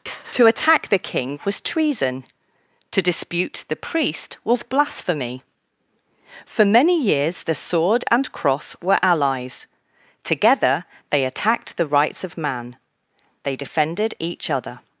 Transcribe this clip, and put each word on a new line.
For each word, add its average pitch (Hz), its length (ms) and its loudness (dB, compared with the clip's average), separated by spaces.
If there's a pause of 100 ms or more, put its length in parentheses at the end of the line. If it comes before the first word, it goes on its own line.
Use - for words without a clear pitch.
(320)
To 240 140 6
attack - 420 2
the 208 80 2
king 139 480 -4
was 196 160 -2
treason; 143 640 -2 (640)
to 185 140 0
dispute - 640 -2
the 156 80 -4
priest - 680 -4
was 233 200 0
blasphemy. 151 800 -2 (1000)
For - 200 2
many 285 340 6
years 170 440 0
the 160 120 0
sword 185 540 0
and - 220 0
cross - 500 -2
were 185 220 2
allies. 139 640 0 (560)
Together 170 600 2 (240)
they 139 140 2
attacked - 540 -2
the 170 80 2
rights 147 380 0
of 175 140 -8
man. 127 400 -6 (680)
They 139 120 -2
defended 165 640 -2
each - 300 -6
other. 127 300 -4 (220)